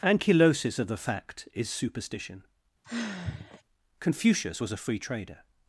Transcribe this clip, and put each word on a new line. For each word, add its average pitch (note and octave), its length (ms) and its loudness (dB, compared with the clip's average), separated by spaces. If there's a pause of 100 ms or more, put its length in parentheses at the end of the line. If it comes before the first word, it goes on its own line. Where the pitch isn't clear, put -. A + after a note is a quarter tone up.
Ankylosis E3 760 6
of A2+ 80 0
the G#2+ 100 -4
fact - 560 -8
is A#2 160 -4
superstition. G#2 760 -8 (1600)
Confucius - 600 2
was G#2+ 120 -2
a G#2 60 -4
free A2+ 200 -2
trader. G2+ 460 -8 (240)